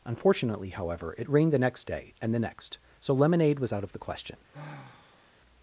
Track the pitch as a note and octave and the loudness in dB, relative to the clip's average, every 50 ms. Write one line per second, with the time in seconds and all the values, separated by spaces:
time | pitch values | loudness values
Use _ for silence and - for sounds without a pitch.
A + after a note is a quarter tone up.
0 | _ B2+ A#2 - - F#3+ G3 - - A#2 G#2 G2 F#2+ F#2+ F2+ - F2+ E2 E2+ E2 | _ -6 -8 -4 -2 -2 0 0 0 -2 -2 -4 -8 -10 -6 -6 -4 -4 -4 -4
1 | F2 D#2+ - - A#2 - C#3 D3 D#3 E3 D3 B2+ B2+ B2+ - - - - - C#2+ | -6 -8 -8 -8 -4 2 4 4 4 6 4 4 4 2 2 -2 -4 -4 -6 -8
2 | - - - - - A2+ A2+ A#2 A2+ - - - - - - - _ - - - | -8 -14 -12 -6 -2 0 0 0 0 -2 -4 -8 -8 -8 -8 -16 _ -20 -16 -6
3 | - - C#3 C3 C#3+ D#3 F3 E3+ D#3+ D3 D3 C#3 C3 G#2 G#2 G2+ G2+ - - - | 0 2 4 6 6 6 6 6 6 4 4 2 0 -2 0 -2 -4 -6 -10 -10
4 | - - F#2 - - - E2+ - _ _ - D3 D3 D3+ D3+ C#3 C3 B2+ - - | -8 -6 -6 -6 -8 -10 -14 -16 _ _ -16 -14 -14 -14 -14 -16 -16 -20 -20 -20
5 | - - - _ _ _ _ _ _ _ _ _ | -20 -20 -20 _ _ _ _ _ _ _ _ _